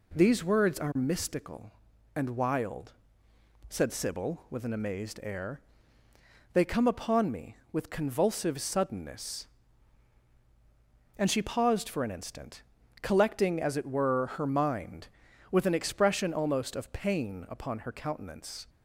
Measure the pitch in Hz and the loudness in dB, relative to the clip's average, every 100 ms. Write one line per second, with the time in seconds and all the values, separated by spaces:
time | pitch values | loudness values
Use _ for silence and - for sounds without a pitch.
0 | _ 151 196 220 170 214 202 - 147 139 | _ 6 6 6 2 4 4 2 -2 0
1 | 131 175 - 143 - 73 - _ _ _ | 0 0 -2 -6 -8 -14 -14 _ _ _
2 | _ 151 131 120 127 135 107 65 - - | _ -4 -2 0 2 2 -2 -6 -12 -20
3 | _ _ _ _ _ _ - - 135 - | _ _ _ _ _ _ -12 0 0 0
4 | 113 87 104 170 - 127 120 110 104 95 | -4 -2 -4 -6 -8 -6 -4 -2 -2 -4
5 | 107 - 107 95 95 143 _ _ _ _ | -6 -8 -8 -6 -6 -8 _ _ _ _
6 | _ - - - _ 180 175 226 240 - | _ -20 -20 -20 _ 2 4 4 4 2
7 | - 226 202 98 - - _ 156 - - | 2 4 4 -2 -8 -18 _ -4 -4 -4
8 | 147 127 208 - 175 135 - 190 190 98 | -2 2 2 2 -2 -2 -2 0 0 -4
9 | 76 65 - - - _ _ _ _ _ | -8 -12 -10 -10 -12 _ _ _ _ _
10 | _ _ _ _ _ _ _ _ _ _ | _ _ _ _ _ _ _ _ _ _
11 | _ - 196 220 202 - 240 214 - 151 | _ -2 0 2 0 2 4 2 0 -2
12 | 117 87 - - - - _ _ _ - | -2 -4 -10 -12 -14 -16 _ _ _ -12
13 | - 196 220 - 185 165 147 143 139 135 | 2 6 4 4 0 2 0 -2 -2 0
14 | 135 127 127 - 143 139 147 117 82 80 | 2 2 0 -2 0 2 2 0 -6 -12
15 | - _ - - - 185 185 165 - - | -16 _ -20 -20 0 2 4 0 -2 4
16 | 202 190 180 156 151 135 123 - - - | 4 4 -2 0 2 0 -2 -8 -8 -4
17 | 202 190 110 92 - - - 113 123 - | -2 0 -2 -6 -10 -8 -6 -6 -6 -6
18 | 151 151 92 78 - - - _ | -6 -6 -8 -12 -12 -14 -14 _